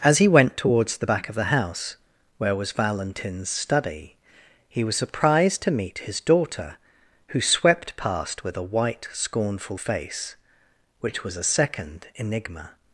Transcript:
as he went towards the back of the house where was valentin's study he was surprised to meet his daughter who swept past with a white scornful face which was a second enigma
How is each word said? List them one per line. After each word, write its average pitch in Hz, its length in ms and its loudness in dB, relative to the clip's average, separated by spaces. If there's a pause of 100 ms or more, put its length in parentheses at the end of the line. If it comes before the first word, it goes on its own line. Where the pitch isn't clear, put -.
as 147 140 8
he 208 100 6
went 143 300 6
towards 117 400 2
the - 80 -4
back 107 260 0
of 107 60 -12
the 107 160 -2
house 101 460 -2 (400)
where 101 180 0
was 98 160 -4
valentin's 98 800 -4
study 85 640 -4 (540)
he 117 160 -2
was 110 100 -2
surprised 156 720 2
to - 80 0
meet 101 320 -4
his - 180 -8
daughter 160 540 2 (540)
who 131 120 0
swept - 560 2
past 87 480 -4
with 90 140 -4
a 90 100 -6
white 113 460 -2
scornful - 640 -4
face - 580 -6 (640)
which - 240 -6
was 92 140 -8
a 87 80 -6
second 82 720 -2
enigma 107 580 -6 (180)